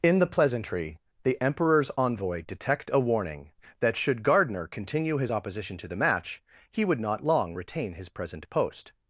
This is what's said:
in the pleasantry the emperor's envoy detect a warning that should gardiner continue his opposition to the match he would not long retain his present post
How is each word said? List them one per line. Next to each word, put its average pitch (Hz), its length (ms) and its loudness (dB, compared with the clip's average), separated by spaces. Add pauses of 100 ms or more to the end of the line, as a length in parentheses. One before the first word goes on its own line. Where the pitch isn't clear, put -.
in 175 140 6
the 180 80 6
pleasantry 107 720 0 (220)
the 131 180 2
emperor's 147 560 2
envoy 98 460 0
detect - 500 -4
a 139 80 4
warning 92 520 -2 (300)
that 113 140 2
should 120 280 0
gardiner 139 420 2
continue 151 520 -4
his 127 140 -2
opposition 104 480 -4
to 90 100 -12
the 90 80 -6
match 117 440 0 (300)
he 214 160 0
would 160 140 0
not 107 240 -2
long 117 320 0
retain 92 400 -6
his 85 160 -10
present 82 400 -10
post - 420 -4 (180)